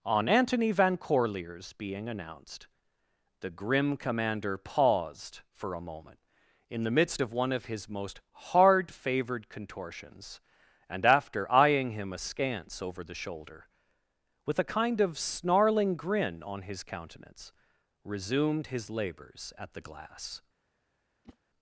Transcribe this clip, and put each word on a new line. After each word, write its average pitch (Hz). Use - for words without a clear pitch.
On 107
Antony 233
Van 185
Corlear's 98
being 101
announced, 80
the 92
grim 135
commander 110
paused 92
for 95
a 85
moment, 80
in 117
the 113
midst 151
of 117
one 127
of 127
his 107
most 101
hard 185
favored 127
contortions, -
and 95
after 117
eyeing 135
him 101
askance 113
over 92
the 85
shoulder, 80
with 151
a -
kind 226
of 175
snarling 202
grin 147
on 98
his 95
countenance, -
resumed 135
his 117
labors 95
at 95
the 85
glass. -